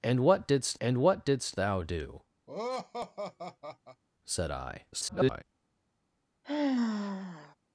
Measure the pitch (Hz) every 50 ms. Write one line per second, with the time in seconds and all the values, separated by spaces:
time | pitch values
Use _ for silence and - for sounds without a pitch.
0 | - 123 127 123 127 160 190 196 - - 139 139 - - - - - 120 127 123
1 | 135 180 202 202 - - 139 127 - - - - 95 101 98 95 85 80 87 80
2 | 71 - - - _ _ _ _ _ - 143 190 226 247 262 247 - - - 240
3 | 220 - _ - 208 190 - _ 170 180 - _ - 151 156 _ _ 127 127 _
4 | _ _ _ _ _ - - - 87 73 71 65 65 64 - - - _ - -
5 | - - - - 135 131 - - - _ _ _ _ _ _ _ _ _ _ _
6 | _ _ _ _ _ _ _ _ _ 277 294 302 294 277 262 247 233 226 214 208
7 | 202 202 196 190 190 185 170 151 147 151 151 _ _ _